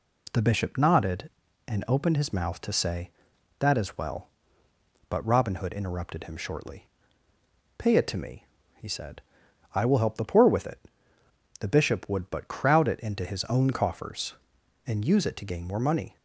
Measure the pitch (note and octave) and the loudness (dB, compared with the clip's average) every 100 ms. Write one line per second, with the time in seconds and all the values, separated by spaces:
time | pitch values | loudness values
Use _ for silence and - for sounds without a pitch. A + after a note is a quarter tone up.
0 | _ _ - - A2 A2 - - D3+ E3+ | _ _ -6 0 2 2 -2 2 4 4
1 | G2 F#2 D3+ _ _ _ - G#2+ - C3+ | 2 -4 -8 _ _ _ -6 -4 0 0
2 | E3+ D3+ D3 G2 F2 F2 - - F2 F2 | 2 0 0 -2 -2 -4 -6 -2 -2 -4
3 | F2 _ _ _ _ _ C#3 C3+ F#2+ - | -8 _ _ _ _ _ 2 2 -2 -6
4 | D#2 A#1+ - _ _ _ _ _ _ _ | -8 -8 -12 _ _ _ _ _ _ _
5 | _ E2 A2 B2 A#2+ F#2 F#2 G2+ F#2+ F2+ | _ -4 2 2 2 -4 -6 -6 -6 -6
6 | E2+ E2 - E2 - E2 - C#2 _ _ | -6 -10 -10 -10 -8 -8 -10 -16 _ _
7 | _ _ _ _ _ _ _ - A#3 G#3+ | _ _ _ _ _ _ _ -2 2 2
8 | - F#2+ A#1+ B1 _ _ _ _ G#2+ - | 2 -6 -8 -12 _ _ _ _ -10 -10
9 | C#2+ C#2+ _ _ _ _ _ G2 A#2 C3+ | -10 -14 _ _ _ _ _ -2 2 4
10 | A2 - A2 G#3 A#3+ G2+ - - - _ | 2 -2 4 6 6 4 -4 -14 -20 _
11 | _ _ _ _ _ - G#2+ D3 - G#2 | _ _ _ _ _ -8 2 2 4 -2
12 | - G2 F2+ D2+ - - C3 D#3 C#3 - | -2 -4 -4 -8 -8 -2 4 4 4 -2
13 | A2+ G2 F2+ G2 - B2+ C3 - F#2+ - | -4 -6 -6 -6 -2 2 2 2 -2 -2
14 | - - - - _ _ _ _ - G#2 | -12 -10 -10 -12 _ _ _ _ -4 -2
15 | A2 G#3 F#2 - G2 F2 F2 G2+ C3+ D#3 | 2 2 2 -6 -8 -6 -4 -2 0 0
16 | F2+ _ | -4 _